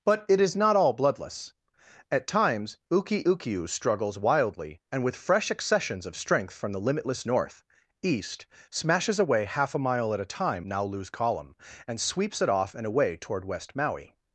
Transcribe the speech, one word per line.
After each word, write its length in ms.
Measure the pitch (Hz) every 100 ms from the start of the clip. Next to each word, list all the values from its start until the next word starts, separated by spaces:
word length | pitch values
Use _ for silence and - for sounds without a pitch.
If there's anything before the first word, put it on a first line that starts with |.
But 220 | - 208 208
it 140 | 196
is 140 | 196
not 200 | 196 214
all 180 | 202 156
bloodless. 600 | 117 139 110 73 - - _ _ _ - - _
At 160 | 139
times 520 | - 202 196 110 107 - _
Ukiukiu 760 | 180 190 208 170 185 127 95 85
struggles 480 | - 127 104 104 101
wildly, 640 | 104 151 113 90 76 80 _
and 120 | 135
with 120 | 127
fresh 360 | - - - -
accessions 560 | - - 214 - 95 90
of 80 |
strength 400 | - - 156 98
from 160 | - 107
the 100 | 98
limitless 420 | 107 151 120 127
north 400 | 113 123 78 - _ _ _ _
east, 460 | 190 120 - - - - -
smashes 480 | - 160 180 202 202
away 260 | 170 113
half 300 | 101 143 139
a 40 | 151
mile 320 | 131 123 110
at 80 | 104
a 60 |
time 400 | 98 - 180 95
Naulu's 460 | 90 98 101 98 92
column 440 | - 117 90 73 _ - - -
and 140 | 117
sweeps 420 | - 180 208 -
it 80 | 165
off 240 | 98 98
and 100 | 120
away 320 | 110 120 123 -
toward 280 | - 98
West 320 | 92 87 - 139
Maui. 400 | 147 78 73 _ _